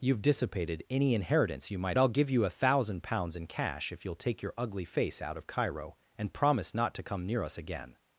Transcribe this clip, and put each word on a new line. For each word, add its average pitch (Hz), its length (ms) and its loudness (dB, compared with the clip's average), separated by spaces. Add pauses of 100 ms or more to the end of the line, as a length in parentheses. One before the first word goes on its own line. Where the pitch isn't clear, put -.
You've 123 200 2
dissipated 92 640 2
any 135 240 4
inheritance 101 560 2
you 98 80 -4
might 92 200 0
I'll 131 100 6
give 139 220 2
you 120 160 4
a 92 40 0
thousand 117 520 2
pounds 87 340 -2
in 82 120 -6
cash 80 440 -4
if 85 140 -12
you'll 87 80 -4
take 120 280 -4
your 95 140 -4
ugly 98 300 -4
face 101 340 -2
out 78 160 -6
of 78 120 -12
Cairo 78 480 -4 (200)
and 107 160 -2
promise 139 440 2
not 113 180 0
to - 80 -8
come 90 240 -4
near 107 160 0
us 78 160 -4
again. 73 380 -8 (220)